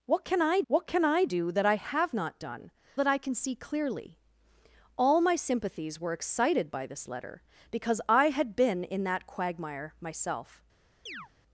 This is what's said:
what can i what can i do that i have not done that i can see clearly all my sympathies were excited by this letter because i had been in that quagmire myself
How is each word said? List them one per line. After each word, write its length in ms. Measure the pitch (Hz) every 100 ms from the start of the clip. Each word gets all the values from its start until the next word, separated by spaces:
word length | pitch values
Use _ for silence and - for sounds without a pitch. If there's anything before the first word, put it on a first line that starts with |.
what 200 | - 349
can 160 | - 359
i 200 | 311 381 302
what 200 | 294 -
can 160 | 349
i 200 | 311 320
do 280 | 370 175 170
that 140 | 175 202
i 100 | 208
have 380 | - 294 339
not 260 | 220 160 -
done 300 | 139 120 - _ _
that 120 | - 277
i 120 | 277
can 160 | 277
see 200 | 247 269
clearly 640 | 247 - 302 294 180 - - _ _ _ _ _ - _ -
all 240 | 254 320
my 140 | 359
sympathies 680 | 349 - 247 196 - 156 156
were 140 | 170
excited 560 | 165 - - 247 285 156
by 160 | 131 135
this 200 | - -
letter 360 | 123 - - _ - -
because 300 | 233 226 214 -
i 220 | 233 302
had 260 | 269 262 196
been 260 | 254 180
in 200 | 180 196
that 240 | 190 185 -
quagmire 680 | - 180 165 156 143 151 _
myself 600 | 170 156 180 131 123 - _ _ _ _ - 1077 932 _ _